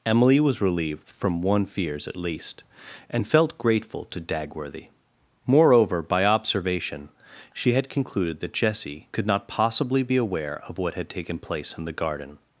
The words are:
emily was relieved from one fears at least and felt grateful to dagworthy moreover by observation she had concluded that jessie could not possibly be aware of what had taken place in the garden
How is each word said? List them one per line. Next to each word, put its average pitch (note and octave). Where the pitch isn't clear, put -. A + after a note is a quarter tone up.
emily B2
was D3
relieved E2+
from F2
one G2
fears D#2
at -
least F2
and A2+
felt D#3
grateful A2
to -
dagworthy D2+
moreover A#2+
by F2+
observation F2+
she -
had B2+
concluded F2+
that -
jessie E2
could G#2+
not G2+
possibly B2+
be B2+
aware E2+
of F2
what F2
had F2+
taken E2+
place -
in E2
the E2
garden D2